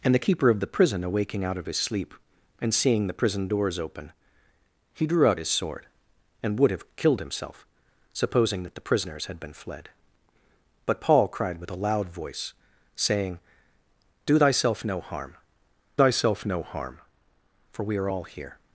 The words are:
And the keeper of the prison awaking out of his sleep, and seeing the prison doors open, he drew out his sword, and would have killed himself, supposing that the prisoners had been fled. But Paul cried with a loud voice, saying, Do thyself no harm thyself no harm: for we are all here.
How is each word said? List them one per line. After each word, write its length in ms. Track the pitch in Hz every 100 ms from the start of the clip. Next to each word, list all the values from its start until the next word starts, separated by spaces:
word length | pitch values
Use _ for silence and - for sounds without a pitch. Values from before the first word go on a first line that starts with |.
And 120 | 127
the 100 | 127
keeper 240 | - 180 127
of 100 | 107
the 80 | -
prison 360 | - 175 98
awaking 420 | 90 104 101 101
out 120 | 92 92
of 100 | 85
his 100 | -
sleep, 380 | - 107 90 - _ _ _ _
and 140 | 117
seeing 320 | - 135 110
the 80 | 98
prison 340 | - 113 98 95
doors 300 | 104 101 87
open, 340 | 80 - 76 _ _ _ _ _ _ _ _
he 120 | -
drew 220 | 156 170 131
out 100 | 92
his 120 | 80
sword, 360 | - 82 71 - _ _ _ _ _
and 160 | 110 107
would 140 | 135
have 240 | 92 -
killed 240 | - 160 123
himself, 480 | 73 - 73 - _ _ _ _ _
supposing 520 | - - 127 113 95
that 100 | 90
the 80 | -
prisoners 460 | - 117 90 78 -
had 120 | 85
been 140 | 76
fled. 360 | 76 - 73 - _ _ _ _ _ _ _ _ _ -
But 140 | 110
Paul 260 | - 147 101
cried 320 | - 98 85
with 100 | 87
a 60 |
loud 340 | 92 104 107 92
voice, 440 | 85 73 - - _ _ _ _
saying, 420 | - - 104 95 87 _ _ _ _ _ _ _ _
Do 140 | - 147
thyself 440 | 143 131 123 110
no 180 | 110 92
harm 340 | - 78 69 - _ _ _ _ _ -
thyself 460 | 135 - 117 101
no 200 | 104 90
harm: 360 | 78 80 64 64 _ _ _ _ _ _ _
for 120 | -
we 160 | 104 101
are 100 | 95
all 180 | 95
here. 340 | 85 - 67 - _